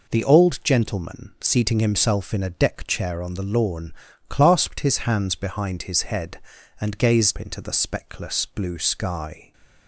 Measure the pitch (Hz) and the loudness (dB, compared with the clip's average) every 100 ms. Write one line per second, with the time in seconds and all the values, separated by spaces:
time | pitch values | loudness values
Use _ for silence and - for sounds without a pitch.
0 | _ 113 110 156 180 - - 127 110 101 | _ 0 6 6 6 2 2 2 2 -2
1 | 85 - - _ - 123 117 113 110 101 | -6 -10 -16 _ 0 2 2 2 2 2
2 | - 101 - 104 95 - 139 - - - | 2 0 0 -2 -2 2 0 0 -8 -4
3 | 92 87 87 90 98 117 107 82 82 - | -4 -4 -6 -6 0 0 0 -2 -8 -12
4 | - _ - - 151 180 - - 143 - | -18 _ -6 4 6 6 0 -2 -2 0
5 | - 107 98 - 95 - 98 90 - 87 | 0 0 0 -4 -6 -4 -6 -6 -4 -4
6 | - 104 85 - - - - - 104 - | -2 -4 -6 -12 -20 -20 -20 -6 -6 0
7 | 120 117 107 - - - - - - - | 2 4 2 -2 -10 -10 -6 -6 -4 -6
8 | _ - 85 - - - 90 85 - - | _ -12 -6 -6 -6 -4 -4 -4 -4 -4
9 | 101 85 78 - - _ - _ | -4 -4 -8 -12 -20 _ -20 _